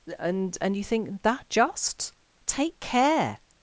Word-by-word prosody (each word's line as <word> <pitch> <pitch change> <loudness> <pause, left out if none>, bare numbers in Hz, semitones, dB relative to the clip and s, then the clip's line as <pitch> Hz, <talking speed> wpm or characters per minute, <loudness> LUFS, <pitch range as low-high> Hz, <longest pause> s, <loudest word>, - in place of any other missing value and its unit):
And 185 +2 -2
and 195 - +1
you 200 - -3
think 205 -2 -3
that 225 +5 +1
just? - - +2 0.3
Take 300 +6 0
care! 275 +6 +3
220 Hz, 130 wpm, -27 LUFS, 195-265 Hz, 0.3 s, care